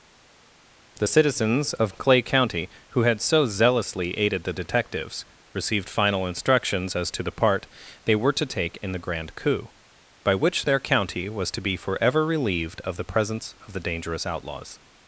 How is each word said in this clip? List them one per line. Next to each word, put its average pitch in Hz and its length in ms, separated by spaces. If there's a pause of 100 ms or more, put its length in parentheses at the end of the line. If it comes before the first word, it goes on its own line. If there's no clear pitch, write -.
(1000)
The 104 80
citizens 135 680
of 107 260
Clay 127 240
county, 120 480 (200)
who 123 120
had 117 180
so 156 280
zealously 104 680
aided 98 280
the 90 100
detectives, 82 720 (260)
received 101 380
final 101 380
instructions 92 680
as 87 160
to - 120
the 90 80
part 101 340 (400)
they 110 100
were 123 180
to 147 120
take 87 320
in 95 140
the 90 80
grand 80 340
coup, - 360 (540)
by 98 120
which 156 300
their 139 140
county 98 500
was 104 220
to 95 100
be 95 140
forever 127 500
relieved 101 560
of 92 160
the 92 60
presence 110 520 (100)
of 98 80
the 95 60
dangerous 82 460
outlaws. 76 540 (280)